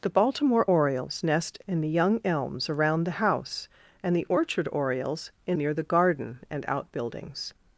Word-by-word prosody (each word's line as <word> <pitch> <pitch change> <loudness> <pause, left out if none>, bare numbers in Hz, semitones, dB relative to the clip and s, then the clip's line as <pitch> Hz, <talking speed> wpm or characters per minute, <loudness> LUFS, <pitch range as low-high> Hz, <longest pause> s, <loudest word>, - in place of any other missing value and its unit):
The 200 - +1
Baltimore 230 +5 +4
orioles 150 -5 +2
nest 160 0 0
in 180 -5 -1
the 155 - -1
young 175 +8 +3
elms 145 -6 -1
around 155 +1 +2
the 180 +2 -3
house, 215 0 0 0.3
and 175 -2 0
the 170 - +1
orchard 200 - +1
orioles 135 +3 -2
in 180 -1 0
near 150 0 0
the 160 +1 -2
garden 170 -8 +2
and 145 -3 -6
outbuildings. 120 -1 -5
165 Hz, 160 wpm, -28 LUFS, 150-180 Hz, 0.3 s, Baltimore